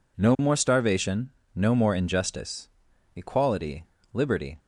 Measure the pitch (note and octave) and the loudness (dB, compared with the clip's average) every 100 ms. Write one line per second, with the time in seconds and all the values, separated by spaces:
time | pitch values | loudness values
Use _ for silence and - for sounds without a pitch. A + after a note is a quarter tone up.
0 | _ - G#2+ C3 C#3+ D3 - C3 A#2 F#2+ | _ 0 2 4 2 2 2 2 2 0
1 | - G2 C3 _ _ F2+ G#2 B2 A2 F#2 | 0 -4 -6 _ _ 0 2 4 2 2
2 | F2 F#2 F#2 C#2+ A1+ - - _ _ _ | 0 0 -2 -8 -12 -14 -16 _ _ _
3 | _ - - C3 C#3 G2+ D#2 C#2 - _ | _ -18 -4 -2 0 -2 -6 -10 -16 _
4 | _ A2 C#3 F2+ C#2 D#2 | _ -4 -2 -2 -4 -12